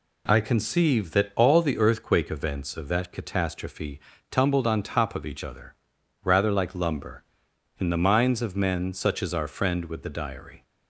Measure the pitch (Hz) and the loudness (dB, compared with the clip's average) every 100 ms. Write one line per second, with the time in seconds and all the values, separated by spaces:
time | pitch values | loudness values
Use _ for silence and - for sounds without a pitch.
0 | _ _ - 110 107 120 110 175 165 120 | _ _ 2 2 4 0 0 0 2 2
1 | 87 101 101 - 123 165 165 120 110 113 | 2 0 0 4 6 6 2 2 2 2
2 | - 90 78 73 78 69 69 - 71 87 | 2 0 2 -4 -4 -4 -8 -10 -2 -2
3 | 90 - - 95 85 - 85 - 78 71 | -2 -10 -4 -2 -2 -4 -12 -8 -10 -10
4 | - - _ - 139 139 117 110 101 - | -18 -20 _ 0 2 2 2 -2 0 -2
5 | 113 - 78 76 73 65 65 _ _ _ | 0 -4 -8 -8 -10 -10 -18 _ _ _
6 | _ _ 92 92 107 101 87 92 85 76 | _ _ 2 4 4 0 -2 -2 -2 -2
7 | 69 65 _ _ _ _ _ _ 90 85 | -8 -16 _ _ _ _ _ _ -2 2
8 | 90 107 127 117 110 92 95 90 92 92 | 4 4 2 0 -4 -2 0 0 -4 -2
9 | 107 - 90 85 76 - 95 87 80 80 | -2 0 -4 -4 -6 -2 -2 -2 -4 -8
10 | 80 73 71 67 76 - _ _ | -8 -8 -8 -10 -14 -20 _ _